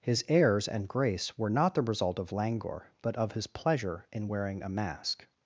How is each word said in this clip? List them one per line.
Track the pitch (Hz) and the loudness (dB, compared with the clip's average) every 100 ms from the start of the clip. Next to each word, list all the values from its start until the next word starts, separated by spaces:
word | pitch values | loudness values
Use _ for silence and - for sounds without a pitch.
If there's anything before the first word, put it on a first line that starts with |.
His | - 117 - | 0 0 4
airs | 160 143 104 - | 6 6 6 2
and | 110 98 | -4 -2
grace | 123 135 92 - - | 0 2 0 -6 -2
were | 107 | 0
not | 117 180 | 2 2
the | 175 | 2
result | 117 104 92 90 | 0 0 0 -2
of | 90 | -4
languor, | 98 110 113 85 78 - _ | -2 -2 -2 -4 -10 -14 _
but | 120 113 | -6 -2
of | 110 | -2
his | 113 - | -4 -8
pleasure | - 160 147 101 85 - | -4 0 0 -2 -6 -8
in | 113 107 | -8 -4
wearing | 104 101 98 | -2 -2 -4
a | 95 | -4
mask. | 98 101 71 - - - _ | -4 -4 -6 -8 -8 -14 _